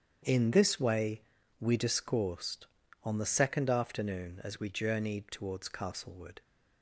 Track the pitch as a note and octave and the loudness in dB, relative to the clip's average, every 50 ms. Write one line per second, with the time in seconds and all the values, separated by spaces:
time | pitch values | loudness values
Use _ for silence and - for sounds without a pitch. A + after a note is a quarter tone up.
0 | _ _ _ _ - - C3 B2+ A#2 A2+ A#2+ F#3+ G#3 - - - C3+ A#2 A2+ A2 | _ _ _ _ 0 2 4 4 4 6 6 6 6 6 2 2 2 2 4 2
1 | A2 G#2+ G#2+ A2 _ _ _ _ _ _ _ _ A2 A2+ A#2 A2 A#2+ A#2 - - | 2 0 -2 -6 _ _ _ _ _ _ _ _ 2 2 4 4 4 0 0 -2
2 | - - C3 A#2 G#2 F#2 F2 - - - - - - _ _ _ _ _ - _ | -2 0 0 2 2 0 -2 -4 -8 -10 -10 -10 -14 _ _ _ _ _ -20 _
3 | - A2 G#2+ G#2+ G#2+ - - - C#3+ C3 - D3+ C#3 B2+ B2 A#2+ A#2 - - - | -6 -4 -2 -2 -2 0 2 2 2 2 2 0 0 2 2 2 0 -2 -4 -4
4 | G#2 G#2 F#2+ F2+ F2+ F2 F2+ F#2 - G2+ G2 - A2 G2+ F#2 - A2 A2 A2 A2 | -4 -2 -4 -4 -6 -8 -12 -10 -10 -10 -8 -6 -8 -6 -4 -2 -2 0 0 0
5 | G#2+ G#2+ G#2 G2+ G2+ - - - G2+ F#2+ F#2 F#2 - - - - G2+ F#2 F2+ - | -2 -2 -4 -6 -8 -10 -10 -6 -6 -6 -6 -6 -8 -10 -8 -6 -6 -6 -6 -8
6 | - - F#2 F#2 E2+ - - - _ _ _ _ _ _ _ _ | -12 -12 -14 -14 -16 -16 -16 -20 _ _ _ _ _ _ _ _